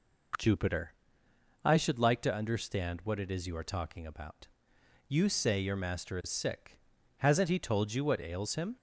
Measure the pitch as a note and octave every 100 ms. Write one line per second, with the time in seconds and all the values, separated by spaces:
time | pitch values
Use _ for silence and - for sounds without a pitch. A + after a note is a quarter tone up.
0 | _ _ _ - A2 G2 G2 E2+ E2+ _
1 | _ _ _ _ _ _ D3 D#3 - B2
2 | A#2 B2 C#3 G#2 G#2+ A#2 - G2+ F2 F2
3 | F#2+ G2+ F#2+ F#2 F2+ E2 D#2+ F#2+ D#2+ -
4 | D#2+ D2+ D2+ - - _ _ _ _ _
5 | _ C#3+ G3+ - A#2+ G2 F#2+ G2 F2+ F2+
6 | - F#2 - - B2+ - - - _ _
7 | _ _ C#3 D3+ E3+ F3+ - G#2 G#2+ A#2+
8 | D3 B2 D2+ F2 G#2+ - F3+ B3